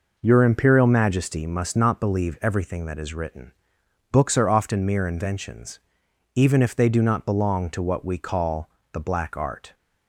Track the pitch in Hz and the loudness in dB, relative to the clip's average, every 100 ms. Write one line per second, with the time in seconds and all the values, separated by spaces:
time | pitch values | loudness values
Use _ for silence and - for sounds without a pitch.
0 | _ _ 110 123 123 110 135 135 123 120 | _ _ 4 6 6 4 4 6 6 4
1 | 107 92 - 80 80 87 90 113 117 - | 2 0 -4 -8 -6 -4 -2 0 0 0
2 | 107 95 87 76 110 101 85 87 82 78 | -2 0 -2 -2 -2 -2 -4 -8 -8 -8
3 | 76 80 80 73 62 _ _ _ _ _ | -10 -8 -10 -12 -20 _ _ _ _ _
4 | _ 131 139 - 101 107 - 101 95 101 | _ 2 2 0 2 2 0 -4 -2 -2
5 | 90 85 98 98 - 57 60 - _ _ | -2 -4 -6 -6 -10 -14 -18 -20 _ _
6 | _ _ _ - 135 139 120 - 120 117 | _ _ _ 2 4 4 2 2 2 4
7 | 113 110 - 101 104 95 87 - 90 90 | 2 0 -2 0 0 -2 -4 -4 -4 -4
8 | 90 87 - 92 85 78 78 _ _ 80 | -4 -8 -4 -4 -2 -4 -10 _ _ -10
9 | 76 87 78 - 73 - - _ _ _ | -4 -4 -6 -6 -8 -8 -18 _ _ _